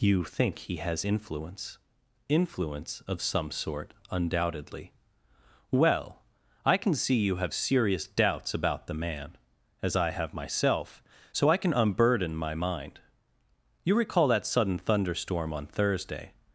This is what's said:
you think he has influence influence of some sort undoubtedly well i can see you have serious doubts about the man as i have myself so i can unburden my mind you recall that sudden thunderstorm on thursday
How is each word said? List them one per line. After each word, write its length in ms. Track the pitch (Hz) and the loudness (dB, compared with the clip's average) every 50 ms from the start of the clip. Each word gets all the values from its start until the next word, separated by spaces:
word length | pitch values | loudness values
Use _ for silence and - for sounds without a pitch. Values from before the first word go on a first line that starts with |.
| - | 6
you 200 | 101 98 92 85 | 4 4 4 2
think 340 | - - - 131 101 87 | -2 -2 0 0 0 0
he 200 | - - - 90 | -6 -8 -8 -6
has 280 | 78 76 87 85 80 - | -4 -2 -4 -4 -2 0
influence 720 | 101 104 104 - - 78 76 78 82 95 - - - - _ _ _ _ _ _ _ _ _ _ - | 0 -2 -2 -2 -6 -6 -6 -6 -8 -12 -12 -14 -14 -14 _ _ _ _ _ _ _ _ _ _ 0
influence 720 | 147 165 180 170 - - 87 76 73 73 67 - - - | 2 2 2 0 -2 -4 -4 -2 -4 -6 -8 -10 -14 -12
of 180 | - - 95 87 | -6 -6 -6 -4
some 320 | - - - 87 78 76 | -4 -2 -2 -2 -2 -2
sort 400 | - - - - 73 73 73 - - _ _ - | -6 -6 -6 -4 -4 -6 -8 -10 -16 _ _ -6
undoubtedly 840 | 95 90 87 85 85 85 87 85 80 78 73 - - 76 - - _ _ _ _ _ _ _ _ _ _ _ _ _ _ _ _ | -2 -2 0 0 0 0 0 -2 -2 -6 -10 -10 -12 -12 -14 -14 _ _ _ _ _ _ _ _ _ _ _ _ _ _ _ _
well 520 | - 127 156 165 104 78 - - - - _ _ _ _ _ _ _ _ _ | 2 4 4 4 4 2 -2 -8 -16 -20 _ _ _ _ _ _ _ _ _
i 140 | 135 165 | 2 2
can 160 | 196 - 208 156 | 2 2 0 0
see 220 | 120 - - 131 | 0 2 2 2
you 200 | 117 104 98 92 | 2 4 2 2
have 160 | 87 92 85 | 0 -2 -4
serious 560 | - - - - 135 127 117 104 95 85 - | -4 -6 -2 0 2 2 4 2 0 0 -4
doubts 460 | - _ - 107 101 85 73 - - - | -4 _ 2 2 2 0 -2 -6 -6 -4
about 340 | 82 80 82 73 69 - | -2 0 0 -2 -2 -6
the 60 | - 80 | -8 -6
man 420 | 80 82 85 78 73 71 76 - _ _ _ _ _ _ _ _ _ | -4 -4 -4 -4 -6 -10 -12 -16 _ _ _ _ _ _ _ _ _
as 160 | - 92 87 | -2 0 2
i 140 | 95 87 82 | 2 0 0
have 200 | 82 92 82 80 | 0 -2 -4 -4
myself 720 | - 78 71 - - - - 139 110 80 73 - - - _ _ - - - - | -4 -8 -8 -6 -4 0 2 2 2 0 -2 -8 -14 -20 _ _ -20 -20 -20 -10
so 160 | - - 143 | -2 2 2
i 80 | 147 170 | 2 2
can 160 | 190 - 180 | 2 0 0
unburden 640 | - 120 113 104 92 - 117 120 127 104 92 82 80 | 2 4 4 2 4 4 4 4 4 2 0 -2 -2
my 200 | 80 80 78 78 | -2 -4 -4 -2
mind 440 | 80 87 92 87 76 69 76 - - _ _ _ _ _ _ _ _ _ _ _ _ _ _ _ _ _ | -2 -2 -2 -2 -4 -8 -12 -16 -20 _ _ _ _ _ _ _ _ _ _ _ _ _ _ _ _ _
you 100 | 175 202 | 2 2
recall 320 | 233 226 220 - 180 160 | 2 0 2 4 4 6
that 180 | 131 117 107 - | 6 4 2 0
sudden 320 | - - 127 110 98 90 | 0 2 2 2 2 0
thunderstorm 760 | 90 - - 107 104 98 90 85 - - - 92 85 80 80 78 | 0 2 2 2 2 2 0 -2 -4 -2 -2 -2 -2 0 -2 -4
on 120 | 73 73 | -6 -8
thursday 680 | - - - 104 101 98 87 - - 78 76 - - _ _ _ _ | -6 -2 -2 0 0 0 -2 -4 -8 -10 -10 -10 -14 _ _ _ _